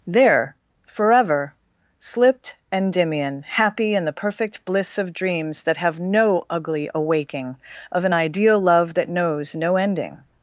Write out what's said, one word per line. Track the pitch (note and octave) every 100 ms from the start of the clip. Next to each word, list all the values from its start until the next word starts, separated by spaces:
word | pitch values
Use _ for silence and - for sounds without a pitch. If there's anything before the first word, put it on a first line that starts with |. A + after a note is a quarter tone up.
| -
There, | G3+ B3+ C3+ C#3+ _ _ _ _
forever, | - G#3+ B3 G3+ D3 C#3+ _ _ _ _ _
slipped | - A#3 B3 C4 - - _
Endymion, | F#3+ F#3+ F3+ E3 D3+ C#3 C#3 C#3+
happy | - G#3+ G#3+ G#3+
in | G3+
the | D#3+
perfect | - G#3 G3 G#3+ -
bliss | - F#3+ F#3+ -
of | F#3
dreams | E3 F#3 E3+ D#3 D#3
that | - D#3+
have | F3 D#3+
no | F#3 G#3 A3 F3 -
ugly | E3+ D#3+ D#3 D3
awaking, | D#3+ D#3 D#3+ C#3+ C#3+ B2+ C3 - - -
of | F3+
an | F#3
ideal | E3+ D#3+ F3 A3 G#3+
love | F3+ E3+ E3+
that | E3 -
knows | F3 F3 D3 C#3+ D#3
no | E3
ending. | F#3 G3 F3+ F2 C#2+ _ _